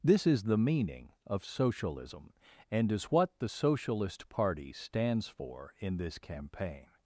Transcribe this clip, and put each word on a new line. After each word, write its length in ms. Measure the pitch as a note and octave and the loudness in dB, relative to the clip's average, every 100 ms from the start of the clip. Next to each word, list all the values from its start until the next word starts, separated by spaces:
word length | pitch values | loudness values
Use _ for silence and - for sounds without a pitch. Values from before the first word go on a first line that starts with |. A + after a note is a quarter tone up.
This 220 | D3 G3+ | 6 6
is 180 | E3+ C3+ | 6 4
the 140 | G#2+ A2 | 4 4
meaning 540 | A#2+ D#3+ F#2+ B1+ B1 _ - | 4 2 0 -4 -16 _ -4
of 180 | G2+ | -4
Socialism 880 | - - C3 - F2 C2+ B1+ F2 D2+ _ - - - | -4 0 0 0 -4 -4 -10 -14 -18 _ -20 -20 -4
and 200 | A2 A2+ | 0 2
is 120 | G#2 | 0
what 360 | - D#3+ F#3 _ | 2 2 2 _
the 100 | A2+ | -8
Socialist 840 | - C#3+ D3 - G#2+ G2 - - | 0 0 2 -2 -2 -2 -6 -8
party 420 | - G2+ D#2 C#2 | 0 0 0 -6
stands 560 | - - A2 A#2+ A2+ - | -14 -6 -2 2 0 -2
for 460 | - C2 B1+ C#2 _ | -10 -10 -10 -16 _
in 180 | G2 F2+ | -4 -2
this 220 | E2+ - | -4 -6
campaign. 720 | - C#2+ D2 - F#2+ C#2+ C2 _ | -12 -10 -10 -8 -8 -8 -18 _